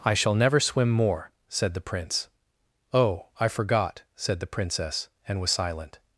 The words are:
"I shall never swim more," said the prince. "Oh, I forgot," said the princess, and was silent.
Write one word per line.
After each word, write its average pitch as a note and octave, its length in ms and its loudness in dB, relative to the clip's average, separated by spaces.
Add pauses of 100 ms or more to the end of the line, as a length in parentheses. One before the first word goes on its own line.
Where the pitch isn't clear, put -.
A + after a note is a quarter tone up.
"I A2 100 4
shall G#2 220 2
never C3 240 4
swim B2 300 2
more," G#2+ 420 0 (160)
said F#2+ 260 -2
the F2+ 80 -6
prince. - 460 -6 (680)
"Oh, A2 340 2 (120)
I A2+ 80 2
forgot," G#2+ 560 0 (120)
said F#2 240 -4
the F2+ 80 -6
princess, - 640 -6 (180)
and G2+ 120 -4
was F2+ 120 -2
silent. E2 500 -4 (180)